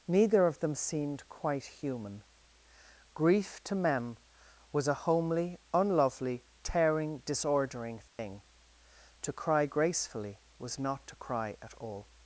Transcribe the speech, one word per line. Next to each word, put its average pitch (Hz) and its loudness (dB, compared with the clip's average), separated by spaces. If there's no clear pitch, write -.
Neither 196 6
of 160 2
them 151 0
seemed 147 -4
quite 143 -4
human. 110 -8
Grief 185 2
to 202 -4
Mem 135 0
was 143 0
a 143 -2
homely, 170 0
unlovely, 139 2
tearing, 156 2
disordering 131 -2
thing. 104 -12
To - -6
cry 151 2
gracefully 139 -2
was 127 -8
not 135 -4
to - -18
cry 110 -4
at 113 -16
all. 104 -10